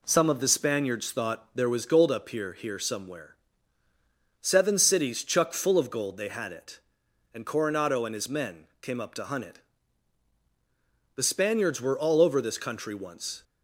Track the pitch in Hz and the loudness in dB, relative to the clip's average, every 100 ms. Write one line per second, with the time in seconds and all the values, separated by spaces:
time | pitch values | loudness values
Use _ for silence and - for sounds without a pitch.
0 | - 165 160 135 131 - 151 143 139 117 | 4 4 4 2 2 2 2 0 0 -4
1 | - - 113 113 - - 123 120 107 160 | -4 -4 -4 -4 -8 -2 0 0 4 6
2 | 165 113 - 117 95 - 113 98 - 110 | 6 2 -4 -8 -8 -8 -8 -6 -6 -6
3 | 95 87 76 _ _ _ _ _ _ _ | -10 -16 -18 _ _ _ _ _ _ _
4 | _ _ _ _ - 185 - 196 - 190 | _ _ _ _ 2 4 4 4 4 4
5 | 139 113 - 180 165 - 190 185 123 117 | 0 -4 -2 0 0 -2 2 2 2 -4
6 | 101 95 104 120 104 82 - - _ _ | -6 -6 -8 -8 -10 -12 -16 -20 _ _
7 | _ _ _ 113 113 151 156 151 147 131 | _ _ _ -12 -4 0 0 0 0 0
8 | 113 107 117 147 120 82 78 _ - 123 | -2 -6 -6 -4 -6 -8 -20 _ -8 -6
9 | 104 - 98 139 90 - _ _ _ _ | -6 -8 -6 -6 -8 -16 _ _ _ _
10 | _ _ _ _ _ _ _ _ _ _ | _ _ _ _ _ _ _ _ _ _
11 | _ - 131 - 202 226 185 120 123 135 | _ -4 -2 0 0 2 0 0 -2 0
12 | 156 156 170 139 113 - 131 113 - 104 | 2 6 6 6 -2 -6 -6 -6 -8 -8
13 | 92 82 - - _ _ | -10 -10 -10 -10 _ _